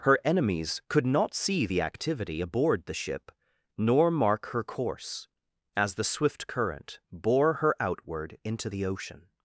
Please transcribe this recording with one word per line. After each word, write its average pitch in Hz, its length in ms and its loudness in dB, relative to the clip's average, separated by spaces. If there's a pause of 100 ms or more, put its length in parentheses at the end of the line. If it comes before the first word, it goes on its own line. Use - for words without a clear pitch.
Her 135 240 6
enemies 107 600 0
could 139 180 2
not 143 300 0
see 180 320 0
the 87 160 0
activity 85 580 -4
aboard 107 460 0
the 80 80 -10
ship - 380 -8 (460)
nor 131 340 4
mark 110 360 2
her 117 160 -4
course - 640 -8 (480)
as 101 200 0
the 110 80 -2
swift - 440 -2
current 98 520 -4 (120)
bore 131 420 2
her 156 260 2
outward 80 640 -4
into 110 260 -4
the 98 180 -2
ocean. 90 400 -6 (200)